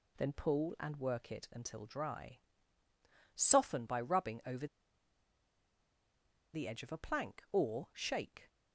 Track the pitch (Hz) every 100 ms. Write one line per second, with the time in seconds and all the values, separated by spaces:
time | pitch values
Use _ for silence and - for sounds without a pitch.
0 | _ - 139 - 165 147 160 - 151 143
1 | 131 120 - 110 - 117 117 113 107 135
2 | 151 117 - - _ _ _ _ _ _
3 | _ - - - - 277 - 135 117 123
4 | 123 185 113 113 131 127 147 _ _ _
5 | _ _ _ _ _ _ _ _ _ _
6 | _ _ _ _ _ 160 107 117 - 165
7 | - 294 127 - - 202 127 117 175 -
8 | - 240 107 - - _ _